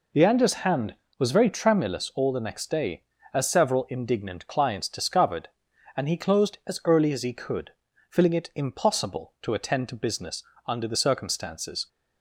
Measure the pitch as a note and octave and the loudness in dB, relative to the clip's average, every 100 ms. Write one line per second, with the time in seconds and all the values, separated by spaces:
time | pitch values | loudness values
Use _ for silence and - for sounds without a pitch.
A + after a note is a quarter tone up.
0 | _ C#3+ F3+ B3 B3 - F#3+ D#3 G#2 - | _ 4 6 6 2 2 0 0 -2 -8
1 | _ _ A#2+ E3 A#3 - A3 G#3 A2 E2+ | _ _ 2 4 4 4 2 4 0 -4
2 | - - C3+ B2+ G#2+ - - D#3+ A#2 D#2 | -6 -2 -2 0 -6 -8 -4 -2 -2 -6
3 | _ _ - C3+ C3+ F3+ C#3+ C3 B2+ B2+ | _ _ -6 -4 0 2 4 2 -2 -8
4 | A#2 A#2 G2 F2+ - - C#3 G2 - - | -2 -2 -2 -10 -6 -2 0 -2 -8 -6
5 | - F3+ D#3 E2 - _ _ _ - - | -2 2 2 0 -10 _ _ _ -10 -6
6 | C#3+ E3+ - G3+ G#3 - - - - D#3+ | -4 -2 2 2 2 -2 -12 -4 4 4
7 | D3+ C3+ B2 A#2 - G2+ - _ _ _ | 4 0 -4 -8 -6 -6 -6 _ _ _
8 | _ - F3+ E3+ - - C#3 - G#3+ - | _ 2 4 2 -4 -6 -6 0 0 0
9 | G2 D#2+ - _ - G#2+ - C#3 B2+ A#2 | -4 -8 -10 _ -4 -4 -2 -4 -4 -4
10 | A#2+ - E2 - _ _ - A#2+ A2+ A2+ | -4 -4 -8 -12 _ _ -6 -4 -2 0
11 | C#3+ C3 F#2+ - E2+ E2 - E2 - _ | 0 0 -4 -6 -8 -10 -10 -8 -10 _
12 | _ _ | _ _